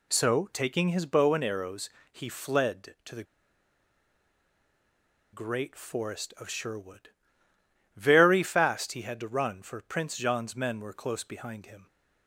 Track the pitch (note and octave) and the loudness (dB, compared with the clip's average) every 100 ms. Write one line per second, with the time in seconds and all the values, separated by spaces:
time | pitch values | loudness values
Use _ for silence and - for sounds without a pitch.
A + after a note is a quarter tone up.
0 | _ - B2+ B2 G3 - C3 F3 F3 F3+ | _ 0 2 2 0 -4 -2 0 0 0
1 | D#3 D3+ C#3+ D#3 A#2+ G2 F#2 G2+ - - | 2 4 4 2 0 -2 -6 -8 -14 -16
2 | _ - B2+ - - C#3 B2+ F#2+ - - | _ -12 -12 -10 0 2 2 -2 -16 -20
3 | - A#2+ G#2 _ _ _ _ _ _ _ | -16 -14 -14 _ _ _ _ _ _ _
4 | _ _ _ _ _ _ _ _ _ _ | _ _ _ _ _ _ _ _ _ _
5 | _ _ _ G#2 A2 B2 C#3 - - B2 | _ _ _ -12 -6 -4 -6 -10 -10 -6
6 | G#2+ G2 - - A2 - A#2 A2 F#2 G2 | -6 -8 -12 -12 -12 -10 -8 -10 -14 -20
7 | - _ _ _ _ _ _ _ _ - | -20 _ _ _ _ _ _ _ _ -2
8 | A2+ D3+ F3 F#3 E3 F3 D#3 G#2+ - C3 | 8 10 10 6 2 2 2 0 -8 -8
9 | G#2+ A#2 A2+ B2+ C3 F#2+ - A#2 _ E3+ | -8 -8 -4 -2 -2 -6 -12 -14 _ -6
10 | D#3 - A#2+ A#2+ A#2 A#2+ B2+ A2 G#2 - | -6 -2 0 0 -4 -4 -4 -4 -10 -8
11 | C3+ A2+ - G#2 A#2+ A2 G2 G#2 G2 _ | -6 -4 -8 -12 -12 -12 -16 -20 -20 _
12 | _ _ | _ _